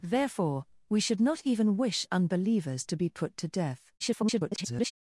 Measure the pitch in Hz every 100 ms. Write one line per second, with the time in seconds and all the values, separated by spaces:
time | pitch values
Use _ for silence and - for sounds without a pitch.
0 | 175 240 269 - 165 139 - - _ 208
1 | - 208 240 320 277 226 214 196 254 -
2 | - 185 175 180 190 220 156 131 - 160
3 | 175 - 165 - 160 - 156 127 _ _
4 | - 226 220 220 165 208 180 120 233 _